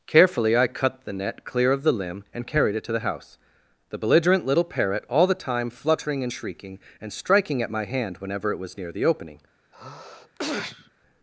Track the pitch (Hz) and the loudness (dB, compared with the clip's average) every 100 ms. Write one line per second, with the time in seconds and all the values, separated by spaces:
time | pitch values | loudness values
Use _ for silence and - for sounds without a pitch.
0 | - 156 180 131 110 117 127 - 131 - | 6 6 6 4 2 2 2 0 -2 -2
1 | - 98 98 - - 123 127 139 151 113 | -10 -6 -6 -6 -6 0 0 2 2 0
2 | 90 92 - 117 120 151 120 107 - 113 | -4 -6 -10 -12 -4 0 0 0 -4 -4
3 | 107 76 - _ _ _ _ _ _ 101 | -2 -6 -12 _ _ _ _ _ _ -4
4 | 107 156 160 185 123 147 170 - 101 98 | 4 4 6 2 2 0 0 0 0 0
5 | - 131 180 185 - 120 120 - 151 156 | 0 2 4 2 -2 -2 -4 -4 0 0
6 | - 139 123 - 107 87 95 95 - - | 0 -4 -4 -6 -8 -10 -12 -14 -18 -12
7 | 107 - - 202 - 135 117 107 101 131 | -10 -8 4 4 4 -4 -2 -4 -2 -4
8 | 107 87 98 101 104 90 92 - 87 87 | -4 -6 -6 -2 -2 -2 -6 -8 -8 0
9 | 143 156 80 73 _ _ _ - 131 139 | 0 0 -6 -16 _ _ _ -20 -18 -18
10 | - - - _ 285 233 - - - _ | -18 -20 -20 _ -4 -4 -6 -14 -20 _
11 | _ _ | _ _